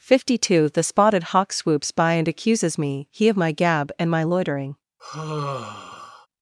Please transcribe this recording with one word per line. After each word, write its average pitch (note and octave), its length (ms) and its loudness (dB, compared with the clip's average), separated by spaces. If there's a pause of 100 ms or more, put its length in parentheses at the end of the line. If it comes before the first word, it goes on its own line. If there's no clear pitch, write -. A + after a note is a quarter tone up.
Fifty B3+ 420 2
two D#3+ 260 4
The D#3+ 120 0
spotted G3+ 440 2
hawk G3 280 0
swoops - 380 -2
by E3 220 2
and E3 140 0
accuses G3 480 0
me, C#3+ 340 -4
he G#3+ 180 2
of G#3+ 80 2
my E3 160 0
gab D#3 460 0
and E3+ 140 0
my D#3+ 100 0
loitering. D#3 540 -2 (1700)